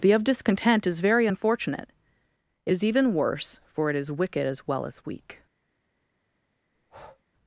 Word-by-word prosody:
The 195 +2 +7
of 220 0 +3
discontent 225 -4 +2
is 175 -2 0
very 225 +5 +4
unfortunate; 220 +3 -1 0.7
it - - +1
is 185 +2 +1
even 245 +1 +3
worse, 145 -1 -2
for 155 0 -3
it 150 - 0
is 140 +1 -4
wicked 170 -1 -2
as 135 0 -6
well - - -2
as - - -13
weak. - - -13
195 Hz, 145 wpm, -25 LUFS, 155-225 Hz, 0.7 s, The